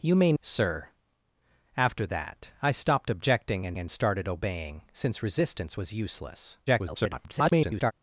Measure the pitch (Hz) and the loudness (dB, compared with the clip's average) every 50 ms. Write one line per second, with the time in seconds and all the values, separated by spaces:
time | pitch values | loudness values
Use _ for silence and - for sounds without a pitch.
0 | - 160 180 190 180 170 151 - - - - - 110 90 80 78 - - _ _ | 4 4 6 6 6 6 4 2 2 -2 0 2 2 0 0 -4 -8 -14 _ _
1 | _ _ _ _ _ _ _ _ _ _ _ _ _ _ _ - 127 123 - - | _ _ _ _ _ _ _ _ _ _ _ _ _ _ _ 0 0 0 2 -2
2 | 107 85 87 82 73 - - _ - - _ _ - 143 135 - - - 143 135 | -4 -4 -4 -6 -6 -8 -12 _ -20 -20 _ _ 0 0 0 2 2 2 2 2
3 | - - 110 87 - 135 127 117 _ - 107 92 92 90 85 90 87 87 - - | 2 -2 -4 0 2 2 2 2 _ -2 -4 -4 -2 -6 -6 -6 -4 -4 -2 0
4 | - 107 98 98 87 92 90 82 107 101 90 85 80 73 76 80 - _ _ - | 2 0 2 0 -2 -4 -4 -2 -2 -4 -4 -4 -8 -10 -12 -14 -18 _ _ -4
5 | - 131 107 - - 107 - - 165 - - - 90 82 - - 95 - 107 110 | -2 -2 -2 -2 -4 -2 0 0 0 0 0 -6 -6 -6 -6 -6 -6 -6 -4 -4
6 | 107 92 - - 76 60 - - - - - _ _ - 127 107 98 85 - - | -4 -4 -4 -6 -8 -10 -10 -10 -10 -10 -10 _ _ 2 2 2 2 -2 0 0
7 | 113 101 - 127 - - - - 156 175 170 165 151 - 110 101 - 117 - _ | 0 0 0 -4 -6 -6 0 2 4 4 6 4 4 2 0 0 0 0 0 _